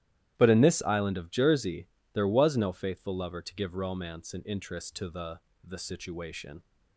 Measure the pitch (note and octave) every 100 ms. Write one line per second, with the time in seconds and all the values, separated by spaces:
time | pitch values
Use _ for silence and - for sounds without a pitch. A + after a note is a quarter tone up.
0 | _ _ _ _ A#2+ A2 D3 - - G#2
1 | G2+ F#2 E2+ - C#3 D3+ G2 E2+ F2 _
2 | _ G#2+ G2+ A2+ D#3 C3 G2 F2+ G2 F2+
3 | - F#2 F2 F2 - - F#2+ F2+ F#2+ F#2
4 | E2+ E2 - F#2+ G#2+ G2+ - F2 - -
5 | F#2 E2+ E2+ E2 _ _ F2 F#2 - -
6 | - E2+ E2 D2+ - D#2+ _ _ _